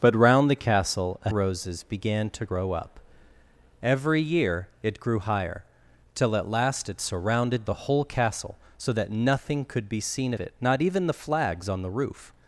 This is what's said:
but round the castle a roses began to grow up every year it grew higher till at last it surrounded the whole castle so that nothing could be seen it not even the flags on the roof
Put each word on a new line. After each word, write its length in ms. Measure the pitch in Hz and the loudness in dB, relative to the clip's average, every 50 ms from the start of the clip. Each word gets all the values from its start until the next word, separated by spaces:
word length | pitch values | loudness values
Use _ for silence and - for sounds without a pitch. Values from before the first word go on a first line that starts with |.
but 140 | - 120 110 | 6 6 6
round 340 | 110 117 120 127 135 143 143 | 8 6 8 8 6 6 4
the 60 | 143 | 2
castle 640 | - - 120 107 98 92 - - 98 92 90 90 - - | 0 2 4 4 4 2 0 -2 -2 -2 -4 -4 -4 -4
a 60 | |
roses 560 | 107 107 104 98 95 92 85 - 92 85 82 - | -2 0 0 0 0 -2 -4 -8 -10 -10 -10 -10
began 460 | _ 107 98 - 110 107 107 107 104 | _ -10 -4 -2 -2 -2 0 -2 -4
to 160 | - - | -6 -8
grow 300 | 113 - 95 90 95 92 | -8 -6 -4 -4 -2 -2
up 260 | 90 82 - - - - - - - - - - - - - _ _ _ _ - _ _ | -4 -4 -6 -10 -18 -20 -20 -20 -20 -20 -20 -20 -20 -20 -20 _ _ _ _ -20 _ _
every 400 | - 120 135 135 139 156 156 156 | 0 0 0 2 2 0 0 2
year 480 | 156 151 170 170 135 92 85 87 90 - _ _ | 0 2 0 2 2 2 0 -2 -4 -8 _ _
it 160 | - 110 101 - | -4 -4 -4 -2
grew 220 | - 120 117 107 | -2 -2 -2 0
higher 440 | 95 110 104 101 92 82 - - - _ _ _ _ - - - - _ _ | 0 0 -2 0 -2 -4 -6 -10 -14 _ _ _ _ -20 -20 -20 -20 _ _
till 200 | - 131 113 107 | 0 0 2 2
at 140 | 104 92 104 | 0 0 0
last 400 | 110 113 123 135 135 - - - | 0 0 0 0 0 -4 -8 -8
it 120 | 95 - | -8 -8
surrounded 640 | - - 104 90 87 107 117 120 123 120 123 120 107 | -6 -4 -4 -2 0 2 2 2 2 0 0 -2 -2
the 100 | - 101 | -4 -4
whole 300 | - - - 139 143 143 | -4 -2 0 0 0 0
castle 540 | - - 131 120 110 - - - 98 - - - - - | -2 0 0 0 0 0 -4 -10 -12 -14 -16 -20 -20 -18
so 160 | - - - | -6 -4 -2
that 180 | 117 110 98 101 | 0 0 -2 -2
nothing 540 | 107 107 117 131 135 131 - - 151 143 131 | -2 0 2 2 2 0 0 -2 -4 -4 -4
could 240 | - - 127 107 101 | -4 -4 -6 -4 -2
be 120 | 113 107 | -4 -4
seen 340 | - - - - 131 127 120 104 | -4 -4 -4 -2 -2 -2 -2 -4
it 140 | 92 - - _ | -6 -8 -8 _
not 180 | 123 123 131 135 | 0 2 2 2
even 280 | 156 185 180 196 180 | 2 0 2 2 0
the 60 | 165 143 | 0 -2
flags 540 | - - 143 151 160 147 98 85 87 90 | -4 -2 -2 0 0 0 0 -2 -2 -4
on 140 | 101 95 92 | -4 -4 -4
the 80 | 92 90 | -4 -4
roof 440 | 95 123 143 - - - - - - _ _ | -4 -4 -4 -4 -6 -12 -18 -20 -20 _ _